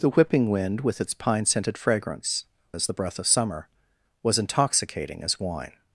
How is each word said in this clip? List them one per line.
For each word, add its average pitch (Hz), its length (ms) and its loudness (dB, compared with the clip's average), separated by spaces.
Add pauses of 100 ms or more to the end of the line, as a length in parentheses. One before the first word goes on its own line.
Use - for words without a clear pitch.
The 143 80 4
whipping 135 400 4
wind 98 320 0
with 127 180 -2
its - 140 -2
pine 110 320 0
scented 107 320 0
fragrance, - 680 -2 (280)
as 85 160 -6
the - 80 -6
breath 92 260 -4
of 90 80 -4
summer, 98 400 0 (560)
was 113 160 2
intoxicating 82 880 -2
as - 160 -4
wine. 82 320 -6 (220)